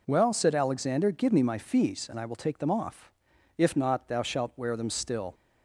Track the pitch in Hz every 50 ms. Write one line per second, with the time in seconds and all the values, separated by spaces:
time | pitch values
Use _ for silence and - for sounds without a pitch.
0 | _ - 139 165 220 240 220 - - 165 147 147 139 131 135 127 - 135 131 139
1 | 185 208 175 - 247 254 220 156 127 120 113 107 - - - 254 220 - - -
2 | - - 117 113 113 113 117 - - 156 147 _ 147 143 196 226 - - - -
3 | - - _ _ _ _ _ _ _ _ _ - 170 - - 147 131 131 131 123
4 | _ _ 120 120 117 - - 139 120 120 _ - 123 120 117 113 113 110 - -
5 | - - 120 110 95 90 - _ _ _ _ _